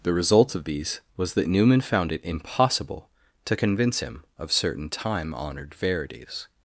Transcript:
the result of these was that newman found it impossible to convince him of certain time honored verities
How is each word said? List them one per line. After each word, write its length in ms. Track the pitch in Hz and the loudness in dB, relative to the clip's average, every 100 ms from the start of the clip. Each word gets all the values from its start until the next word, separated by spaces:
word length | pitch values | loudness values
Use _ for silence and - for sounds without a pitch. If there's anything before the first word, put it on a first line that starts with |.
the 100 | 90 | 2
result 420 | 87 87 104 120 | 0 6 6 6
of 80 | 90 | 0
these 380 | 78 73 76 - _ | -4 -6 -6 -10 _
was 200 | - 90 | -6 -2
that 120 | - 82 | 0 2
newman 340 | 92 113 131 | 4 6 4
found 300 | - 104 85 | 4 0 0
it 100 | 80 | -4
impossible 840 | - 82 - - 127 - 73 - _ _ _ _ | -6 -8 -6 2 2 2 -6 -12 _ _ _ _
to 100 | - | -4
convince 480 | 110 107 101 120 - | 0 2 2 0 -2
him 260 | 67 58 _ - | -6 -10 _ -14
of 140 | 80 | -2
certain 380 | - 90 67 78 | 0 0 -4 -8
time 420 | - 110 101 80 | -6 -4 -2 -4
honored 420 | 64 76 69 71 | -6 -8 -8 -12
verities 760 | - 92 87 69 - 64 - - _ | -4 -2 -2 -4 -12 -14 -14 -14 _